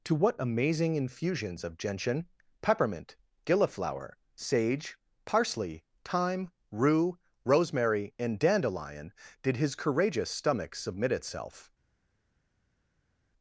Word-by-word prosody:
To 165 - +3
what 210 +10 +4
amazing 155 +7 +1
infusions 130 - -3
of 85 -1 -7
gentian, 120 - -2 0.4
peppermint, - - +1 0.3
gilliflower, 65 -1 +1 0.2
sage, 125 +6 0 0.3
parsley, 80 0 0 0.2
thyme, 180 0 -1 0.2
rue, 155 +10 +3 0.3
rosemary, 120 -8 +3
and 115 -4 -2
dandelion, 80 - +1 0.3
did 130 0 +1
his 150 -3 +1
courageous 170 +8 +1
stomach - - -1
submit - - -2
itself! - - -6
135 Hz, 95 wpm, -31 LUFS, 105-165 Hz, 0.4 s, what